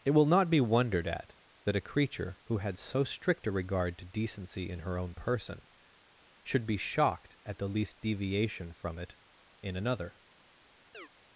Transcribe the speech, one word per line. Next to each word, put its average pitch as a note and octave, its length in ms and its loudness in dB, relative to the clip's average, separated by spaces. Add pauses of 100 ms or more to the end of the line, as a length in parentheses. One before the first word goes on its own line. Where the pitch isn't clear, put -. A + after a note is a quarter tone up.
It C#3 80 2
will D3+ 140 8
not F3 240 6
be D#3+ 120 6
wondered A2 460 4
at - 280 -6 (300)
that G2+ 100 2
a G2+ 60 2
creature F#2+ 640 -2
who A2+ 140 -2
had G2 200 -2
so - 260 -2
strict - 420 -2
a G#2+ 60 2
regard F2+ 480 0
to F#2+ 60 -12
decency F#2 640 -6
in F2+ 120 -6
her F2+ 180 -4
own F2+ 160 -4
person, - 560 -6 (760)
should A#2+ 240 0
be G#2+ 120 0
shocked - 580 0 (100)
at G#2 140 -8
the G2 80 -2
least G2+ 340 -2
deviation G2 720 -2
from E2 240 -6
it F2 200 -12 (440)
in F#2+ 140 -6
another. G2 440 -4 (1160)